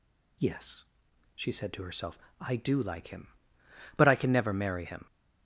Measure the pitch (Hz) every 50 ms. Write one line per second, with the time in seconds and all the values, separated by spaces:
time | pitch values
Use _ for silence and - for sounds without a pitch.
0 | _ _ _ _ _ _ _ _ 156 107 - - - - - - - _ _ _
1 | _ _ _ _ _ _ _ - - 123 107 - 107 98 - - 92 90 - -
2 | - 85 - - - - _ _ - - 127 113 - 135 139 139 113 95 85 87
3 | - - 95 92 - - _ _ _ _ _ _ _ - - - - - - -
4 | 151 143 135 - - 131 127 123 113 110 95 98 101 98 92 87 85 - 85 -
5 | - - _ _ _ _ _ _ _